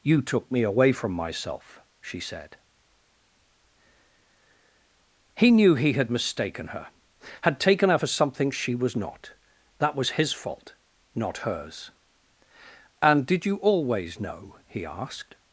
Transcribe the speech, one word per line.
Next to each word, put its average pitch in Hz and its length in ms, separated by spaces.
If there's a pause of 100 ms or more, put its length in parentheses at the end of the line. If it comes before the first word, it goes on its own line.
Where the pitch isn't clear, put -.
"You 151 180
took - 300
me 123 120
away 120 280
from 120 200
myself," 82 680 (200)
she - 180
said. 78 380 (2750)
He 240 160
knew 208 240
he 135 180
had 123 160
mistaken 113 580
her, - 220 (520)
had 156 180
taken 196 300
her 170 80
for 156 120
something 139 440
she - 240
was 120 220
not. - 360 (460)
That 147 160
was 131 160
his 160 220
fault, - 420 (400)
not 107 240
hers. 80 520 (1120)
"And 147 240
did 180 200
you 202 120
always 123 640
know?" 90 480
he 92 180
asked. 87 520 (160)